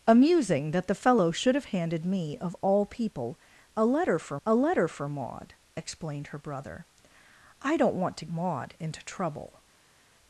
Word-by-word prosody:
"Amusing 225 - +6
that 180 +2 -1
the 200 - +1
fellow 200 -6 +5
should 255 - +3
have 285 -2 -1
handed 170 -4 -3
me 180 -6 -2
of 175 0 -6
all 200 +2 +4
people 175 - -6 0.4
a 220 +1 +3
letter 280 - +3
for 140 -3 -8
a 220 0 +4
letter 280 - +4
for 140 -2 -7
Maud," 145 -1 -9 0.2
explained 145 -2 -9
her 150 - -11
brother. 145 +3 -11 0.8
"I 325 - +1
don't 265 -8 +3
want 180 -1 -3
to 165 - -9
Maud 170 -1 -4
into 160 -2 -8
trouble." - - -7
180 Hz, 165 wpm, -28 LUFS, 155-225 Hz, 0.8 s, Amusing